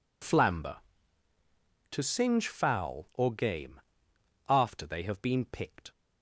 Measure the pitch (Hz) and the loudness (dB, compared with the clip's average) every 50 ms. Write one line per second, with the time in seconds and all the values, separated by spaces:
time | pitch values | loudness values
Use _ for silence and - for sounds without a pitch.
0 | _ _ _ _ - - - 151 127 101 85 82 71 71 - - - _ _ _ | _ _ _ _ -4 2 4 6 6 4 2 0 -4 -8 -10 -10 -18 _ _ _
1 | _ _ _ _ _ _ _ _ _ _ _ _ _ _ _ _ _ _ - - | _ _ _ _ _ _ _ _ _ _ _ _ _ _ _ _ _ _ -4 -4
2 | 139 - - - 240 247 240 233 214 - - - - 147 123 98 87 69 64 71 | -2 -2 0 0 2 4 4 2 0 -2 -4 0 0 0 2 0 -2 -4 -8 -10
3 | - _ _ - 123 127 113 104 127 110 90 78 69 64 - - _ _ _ _ | -14 _ _ 0 0 0 2 0 -2 -2 0 -4 -8 -12 -16 -20 _ _ _ _
4 | _ _ _ _ _ _ _ _ _ - 139 135 123 110 - - 80 78 80 85 | _ _ _ _ _ _ _ _ _ 2 4 4 4 2 -2 -12 -8 -6 -6 -6
5 | 95 104 101 - - 123 127 127 120 _ - - - - _ - _ - _ _ | -4 -4 -6 -4 -2 0 0 0 -2 _ -6 -8 -10 -10 _ -20 _ -20 _ _
6 | _ _ _ _ | _ _ _ _